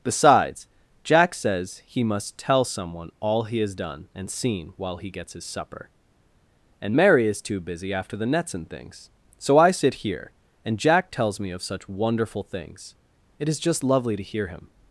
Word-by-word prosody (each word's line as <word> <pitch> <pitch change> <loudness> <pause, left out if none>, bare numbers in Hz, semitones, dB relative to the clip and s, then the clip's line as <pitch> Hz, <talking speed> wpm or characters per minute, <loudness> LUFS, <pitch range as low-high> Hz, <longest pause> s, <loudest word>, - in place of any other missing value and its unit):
Besides, - - +5 0.4
Jack 170 +3 +6
says 90 -1 -4
he 125 - -3
must 105 -1 -3
tell 135 -1 +3
someone 85 -7 -8
all 110 +2 0
he 115 +1 -4
has 105 -3 -2
done - - -9
and 95 +1 -11
seen 100 -7 -4
while 90 -2 -7
he 100 -1 -11
gets 90 -2 -12
his - - -13
supper, - - -10 0.9
and 100 +8 -1
Mary 160 - +7
is 105 -1 -2
too 100 -4 -5
busy 90 +3 -8
after 95 +2 -6
the 110 +2 -4
nets 165 +5 -1
and 80 -4 -10
things, - - -16 0.3
so 140 +1 +4
I 170 +3 +9
sit 150 -9 0
here, - - -6 0.3
and 110 -1 -3
Jack 170 - +4
tells 105 -5 -2
me 100 -3 -7
of 90 +1 -10
such 95 0 -8
wonderful 110 +1 -2
things: - - -13 0.5
it 150 +1 -3
is 155 -3 -1
just 165 -2 0
lovely 130 -4 +2
to 100 - -8
hear 105 -2 -5
him." 85 - -16
105 Hz, 190 wpm, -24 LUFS, 95-130 Hz, 0.9 s, I